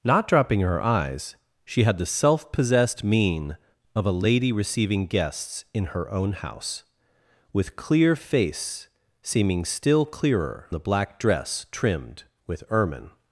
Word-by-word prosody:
Not - - +4
dropping 105 - +4
her 90 -2 0
eyes, 85 -13 -1 0.3
she 120 - +1
had 110 -4 +3
the 90 - -3
self 150 - +2
possessed 125 -3 +2
mien 90 -8 +1 0.4
of 110 -2 0
a 100 - +2
lady 115 +8 +2
receiving 105 -2 0
guests 85 - -3
in 105 -3 -2
her 85 -1 -6
own 95 +1 -1
house, 95 - -7 0.7
with 100 -1 -2
clear 165 +1 +4
face - - -2 0.3
seeming 90 -4 0
still 150 - +3
clearer 130 - -2
the - - -4
black 100 0 -2
dress 100 - 0
trimmed 60 - -3 0.2
with - - -7
ermine. 100 - -1
105 Hz, 140 wpm, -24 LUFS, 90-120 Hz, 0.7 s, Not